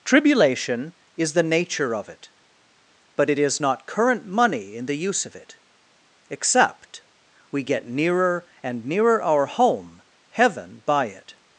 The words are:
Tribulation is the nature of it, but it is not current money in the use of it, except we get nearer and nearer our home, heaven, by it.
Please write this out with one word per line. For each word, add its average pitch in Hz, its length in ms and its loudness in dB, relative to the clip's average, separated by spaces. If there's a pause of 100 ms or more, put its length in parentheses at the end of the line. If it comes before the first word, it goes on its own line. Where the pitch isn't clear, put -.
Tribulation 165 880 2 (220)
is 160 180 -2
the 165 160 2
nature 160 460 -2
of 101 140 -8
it, - 220 -20 (840)
but 143 140 2
it 143 80 2
is 143 240 0
not 139 280 -2
current 226 380 0
money 175 500 0
in 123 100 -10
the 143 120 -4
use 185 280 -4
of 101 100 -18
it, - 220 -20 (720)
except - 760 0 (480)
we 143 120 -2
get 120 220 -2
nearer 175 600 -2 (180)
and 123 220 -6
nearer 214 360 2
our 147 240 2
home, 104 560 -2 (280)
heaven, 117 560 0
by 143 200 2
it. - 300 -16 (240)